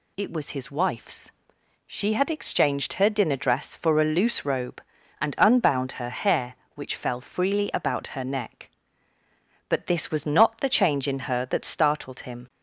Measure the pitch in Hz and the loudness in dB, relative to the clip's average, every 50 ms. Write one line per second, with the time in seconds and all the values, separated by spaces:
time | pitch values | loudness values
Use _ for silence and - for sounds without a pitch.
0 | _ _ _ - 202 123 160 160 139 - - 143 127 - 139 143 185 180 120 117 | _ _ _ -6 -6 -2 -2 -4 -4 -2 -4 -4 -6 -4 -2 0 0 0 0 -4
1 | - - - - - - _ _ _ _ _ _ _ _ _ _ _ _ - - | -8 -10 -10 -10 -10 -14 _ _ _ _ _ _ _ _ _ _ _ _ -6 -2
2 | - 208 220 220 277 - 311 - - - - - 160 143 143 139 - - - - | 0 0 2 2 0 0 -2 -6 -6 -4 2 2 2 2 2 -2 -4 -6 0 2
3 | 190 220 208 - 190 156 135 127 - 131 123 143 - - - - - 165 156 151 | 2 2 4 2 2 2 0 0 2 0 0 0 -2 -10 -12 -2 0 2 4 4
4 | 156 156 156 170 214 240 - - - 143 135 127 123 123 - - - _ _ _ | 2 2 2 2 2 2 0 -2 -2 -2 -2 -2 -2 -6 -10 -14 -20 _ _ _
5 | _ _ _ _ - 151 135 - 175 214 247 254 - 165 135 127 131 127 - - | _ _ _ _ -4 -4 2 4 4 6 6 6 4 4 2 2 -2 -4 -4 -6
6 | 123 120 120 - - 208 175 139 123 120 117 _ _ _ _ - 147 - - - | -6 -6 -6 0 2 2 2 2 0 -6 -12 _ _ _ _ -10 -6 -6 -6 -4
7 | - 135 123 123 - - - - 180 190 202 208 202 - - - - 139 127 - | -2 -2 -2 -2 -8 -8 -2 0 0 2 2 0 0 0 -2 -2 -2 -2 -2 -2
8 | - - - 135 127 131 135 131 113 - _ _ - _ _ _ _ _ _ _ | -4 -6 -8 -6 -4 -2 -4 -4 -4 -6 _ _ -20 _ _ _ _ _ _ _
9 | _ _ _ _ _ _ _ _ _ _ _ _ _ _ 165 160 - - 175 160 | _ _ _ _ _ _ _ _ _ _ _ _ _ _ -2 -2 0 -2 0 0
10 | - - - 147 - 151 147 156 139 - - - - 262 - - 202 165 147 139 | 0 -2 -2 -2 0 2 6 6 4 4 4 -2 -2 0 2 2 2 2 2 0
11 | 131 143 135 135 123 131 127 123 127 123 - 160 - - - - 160 147 151 - | -2 -2 -4 -4 -2 -2 -2 -2 0 -2 -2 0 2 0 2 4 4 2 2 0
12 | - - 127 - - 131 120 120 123 - _ _ | -6 -12 -12 -10 -10 -10 -10 -10 -12 -16 _ _